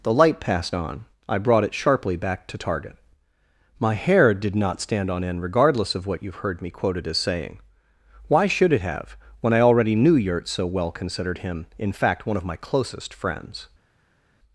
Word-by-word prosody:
The 110 - +1
light 160 +2 +6
passed 90 -2 -2
on. 85 -5 -6 0.2
I - - -1
brought 110 +1 +4
it - - -5
sharply 125 -10 +1
back 90 +1 -5
to - - -10
target. - - -6 0.8
My 110 -1 +1
hair 180 - +6
did 100 0 -4
not 100 -4 -1
stand 100 -4 -2
on 90 0 -3
end, 90 0 -5
regardless 105 - +3
of 95 +1 -7
what 95 - -5
you've 95 -4 -11
heard 95 -5 -4
me 90 - -8
quoted 90 -1 -4
as 80 - -2
saying. 85 -4 -2 0.7
Why 200 - +5
should 185 -3 +4
it 140 - +3
have, 90 -7 -8 0.2
when 115 - +2
I 115 - +5
already 120 -2 +6
knew 160 +10 +6
Yurt 90 -5 0
so 95 -4 -2
well 90 -2 -3
considered 90 -1 -6
him, 85 -3 -8
in 100 -3 -3
fact, 100 - -1
one 110 -2 -1
of 95 - -7
my 80 -3 -6
closest - - -4
friends? - - -8
95 Hz, 195 wpm, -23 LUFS, 90-110 Hz, 0.8 s, light